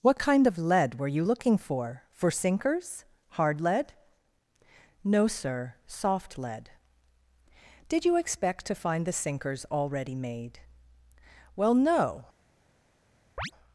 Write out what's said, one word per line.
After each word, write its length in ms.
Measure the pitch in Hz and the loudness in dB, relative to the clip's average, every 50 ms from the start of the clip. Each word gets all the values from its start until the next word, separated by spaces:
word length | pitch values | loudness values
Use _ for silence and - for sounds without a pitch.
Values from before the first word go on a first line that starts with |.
"What 160 | - 247 277 | 4 4 2
kind 300 | - - 294 277 277 269 | 4 2 4 6 6 6
of 100 | 247 180 | 4 2
lead 420 | 165 165 165 180 185 151 123 113 123 | 0 0 2 4 4 4 2 -2 -6
were 80 | 139 | -6
you 160 | 139 143 151 | -2 -2 0
looking 360 | 165 196 240 - - 247 220 | 0 0 0 0 2 2 2
for, 460 | 190 - - 143 127 120 117 123 - _ _ _ | 2 0 -4 -6 -4 -4 -8 -10 -14 _ _ _
for 180 | - - 233 | 0 0 0
sinkers? 720 | - - - 185 185 202 - 269 311 359 359 - - - - _ _ _ _ _ | 0 2 0 0 0 0 0 0 -2 -2 -4 -10 -16 -16 -18 _ _ _ _ _
Hard 280 | - - 160 151 151 147 | -4 0 0 0 0 0
lead?" 360 | 165 170 190 247 294 - - _ _ _ _ _ _ _ _ _ _ _ _ _ _ _ - - - _ _ _ - | 0 0 0 0 -2 -4 -12 _ _ _ _ _ _ _ _ _ _ _ _ _ _ _ -20 -20 -20 _ _ _ -2
"No, 240 | 196 208 208 208 | 2 2 4 4
sir; 480 | 220 - - - 135 127 123 123 123 - _ _ | 2 0 -4 -6 -6 -4 -6 -8 -10 -12 _ _
soft 520 | - - - - 196 190 185 - - - 139 | -18 -12 -4 -2 0 0 -2 -4 -10 -12 -10
lead." 320 | 127 120 110 113 113 - - _ _ _ _ _ _ _ _ _ _ _ _ _ _ _ _ - - - - _ - - | -8 -8 -8 -10 -14 -20 -20 _ _ _ _ _ _ _ _ _ _ _ _ _ _ _ _ -20 -20 -20 -20 _ -6 -2
"Did 160 | 320 330 - | -2 2 2
you 100 | 349 349 | 2 2
expect 500 | 339 339 - - - - 180 180 - - | 2 0 -2 -4 -2 -2 -2 -2 -4 -6
to 80 | - 202 | -8 -8
find 300 | - - 175 160 165 170 | -4 -2 -2 -2 -2 -2
the 60 | 180 | -2
sinkers 540 | 175 - - 156 143 135 - 139 135 131 - | -4 -4 -4 -4 -6 -4 -6 -6 -6 -6 -8
already 500 | - - 147 143 143 139 139 131 135 131 | -4 -2 -2 -2 -2 -4 -6 -6 -6 -8
made?" 440 | 131 127 120 117 117 117 120 - - - - - - _ _ - _ _ _ _ - - - - - - - - | -6 -6 -6 -8 -8 -10 -12 -14 -18 -20 -20 -20 -20 _ _ -20 _ _ _ _ -20 -20 -20 -20 -20 -20 -16 -4
"Well, 180 | - 202 220 240 | 0 2 4 4
no 480 | 254 269 311 339 302 170 117 80 - 117 - _ _ _ _ _ _ _ _ _ _ _ _ _ _ _ _ _ _ _ _ _ - - - - _ _ _ | 4 4 4 4 2 2 0 -2 -8 -14 -20 _ _ _ _ _ _ _ _ _ _ _ _ _ _ _ _ _ _ _ _ _ -12 -12 -12 -12 _ _ _